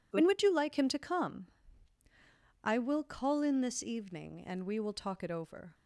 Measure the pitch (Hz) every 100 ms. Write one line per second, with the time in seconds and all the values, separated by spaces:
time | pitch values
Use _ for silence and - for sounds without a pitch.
0 | _ 294 339 392 403 320 302 294 269 285
1 | - 359 202 - 185 _ - - _ _
2 | _ _ - _ _ _ 214 226 240 294
3 | 294 - 262 294 294 269 247 247 220 233
4 | 196 170 156 160 - 185 185 214 208 202
5 | 202 185 170 170 160 - 170 _